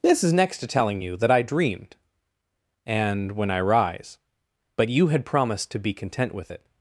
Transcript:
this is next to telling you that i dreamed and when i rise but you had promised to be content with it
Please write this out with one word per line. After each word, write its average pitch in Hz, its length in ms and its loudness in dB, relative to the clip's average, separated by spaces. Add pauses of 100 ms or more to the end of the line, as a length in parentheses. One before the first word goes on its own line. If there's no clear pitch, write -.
this 349 220 4
is 170 100 2
next 185 260 2
to 123 80 -10
telling 104 360 0
you 90 160 -6
that 113 140 2
i 123 120 6
dreamed 135 540 -4 (880)
and 101 460 -2
when 104 180 -2
i 92 100 -2
rise 98 580 0 (580)
but 113 120 2
you 156 200 4
had 151 160 0
promised 120 480 -2
to 113 60 -4
be 101 140 -2
content 113 400 -4
with 90 200 -12
it - 160 -14 (140)